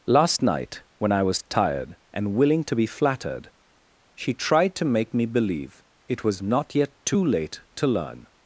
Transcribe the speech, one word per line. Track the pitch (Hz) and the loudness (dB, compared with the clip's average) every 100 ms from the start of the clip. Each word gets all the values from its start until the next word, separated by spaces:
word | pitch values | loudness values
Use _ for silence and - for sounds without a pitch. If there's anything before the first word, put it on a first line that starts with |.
| - | 6
Last | 131 165 - | 4 4 2
night, | 123 76 62 - _ _ | 2 0 -6 -14 _ _
when | 104 | 0
I | 101 | 2
was | 95 92 | 2 0
tired | - - 92 69 64 87 _ | -2 0 0 -2 -6 -14 _
and | - 104 | -6 -2
willing | 104 143 156 | 2 2 2
to | 151 | 0
be | 117 113 | -2 -2
flattered, | - 147 131 82 64 - _ _ _ _ _ _ | 0 -2 -2 -8 -10 -12 _ _ _ _ _ _
she | - - | -8 -6
tried | 120 - 160 185 | -4 2 2 2
to | - | -2
make | 156 113 113 | 0 0 0
me | 120 117 | -2 0
believe | 117 107 80 67 - _ _ - | 0 0 -4 -8 -16 _ _ -10
it | 127 | -2
was | 110 95 | -2 -2
not | 98 123 156 | -2 -2 0
yet | 147 139 _ | -2 -2 _
too | - 202 | -2 0
late | 175 90 78 - _ | 2 0 -2 -10 _
to | - | -4
learn." | 143 107 71 62 - _ | -2 0 -4 -12 -20 _